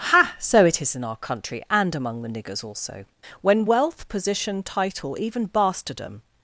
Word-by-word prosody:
Ha, 350 +1 +7
so 215 -6 +7
it 170 -1 +3
is 135 -3 0
in 125 - -7
our 110 -1 -6
country, 115 0 -7
and 205 -5 +3
among 120 -5 -5
the 115 -1 -8
niggers 95 +3 -7
also. 105 -2 -9 0.4
When 205 +3 +4
wealth, 260 +8 +1
position, 200 -1 -3
title, 190 -9 -4
even 225 +1 -3
bastardom 185 - -2
185 Hz, 170 wpm, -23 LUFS, -, 0.4 s, Ha